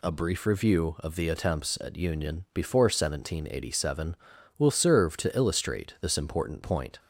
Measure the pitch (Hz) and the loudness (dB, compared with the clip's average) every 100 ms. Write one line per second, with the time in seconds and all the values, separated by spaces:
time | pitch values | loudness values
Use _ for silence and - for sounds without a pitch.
0 | 90 78 85 90 107 101 110 90 82 78 | -4 -2 -2 0 0 2 4 4 2 -4
1 | 80 85 82 80 95 78 - - - 76 | -8 -2 -2 0 0 0 -4 -6 -6 -4
2 | 87 78 76 82 - - - 127 117 - | -2 -2 -4 -6 -6 -6 2 4 4 4
3 | 78 73 - 82 76 65 - - 80 69 | 0 -2 -6 -6 -6 -8 -6 -4 -4 -2
4 | 80 85 - - - _ 147 - 175 143 | -6 -6 -14 -20 -20 _ 2 4 4 6
5 | 85 - - 120 120 - - 55 - - | 4 0 -2 2 2 2 -2 -6 -10 -6
6 | 82 - 76 - 53 - - 85 62 - | -2 -2 -2 -2 -4 -6 -2 -2 -2 -12